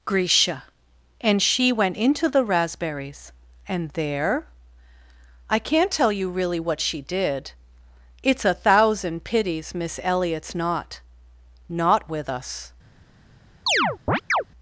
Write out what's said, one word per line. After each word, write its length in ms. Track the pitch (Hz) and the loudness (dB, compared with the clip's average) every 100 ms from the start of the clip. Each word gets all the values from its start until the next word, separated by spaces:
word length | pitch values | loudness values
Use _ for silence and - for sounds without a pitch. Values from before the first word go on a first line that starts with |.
"Grisha 600 | - 190 180 - - 143 - _ _ _ _ _ | 0 0 2 2 2 -2 -12 _ _ _ _ _
and 200 | 220 202 | 2 2
she 280 | - - 254 | 2 2 2
went 240 | 220 190 | 2 0
into 320 | 175 233 294 320 | 2 2 2 2
the 160 | 269 | 2
raspberries, 880 | 226 175 170 - 165 147 139 143 - - - - - | 4 2 0 -4 -6 -6 -10 -12 -20 -20 -20 -20 -6
and 240 | 180 160 | -4 -4
there... 560 | 165 151 143 160 269 330 - - - - - - - - - - | -4 -2 0 0 -2 -4 -20 -20 -20 -20 -20 -20 -20 -20 -20 -2
I 120 | 220 | -2
can't 320 | - 311 381 | 2 2 2
tell 200 | - 240 | 2 2
you 160 | 202 185 | 2 -2
really 300 | 180 180 170 | 0 0 0
what 200 | 165 151 | -2 -2
she 220 | - 156 | -2 -6
did. 500 | 131 185 180 135 - - - - - - - - | -4 -2 0 -2 -8 -20 -20 -20 -20 -20 -20 -2
It's 220 | 269 262 | 0 2
a 100 | 240 | 0
thousand 680 | 233 220 196 220 208 180 165 | 2 4 6 4 2 -4 -6
pities 520 | - 226 196 160 - | -2 0 0 -4 -6
Miss 240 | 175 170 - | -6 -6 -4
Elliot's 540 | 180 180 180 160 - | 0 0 0 -4 -6
not 460 | 175 170 165 - - - - - - - - - | -4 -2 -2 -6 -16 -20 -20 -20 -20 -20 -20 -8
not 400 | 170 170 208 - | 0 2 2 0
with 200 | 156 143 | -6 -4
us. 440 | 127 - - - - - - - - - - - - - 1077 880 440 - - - - - - | -8 -8 -12 -14 -20 -20 -20 -20 -20 -20 -20 -20 -8 -4 0 -2 -2 -4 -4 -2 -6 -6 -14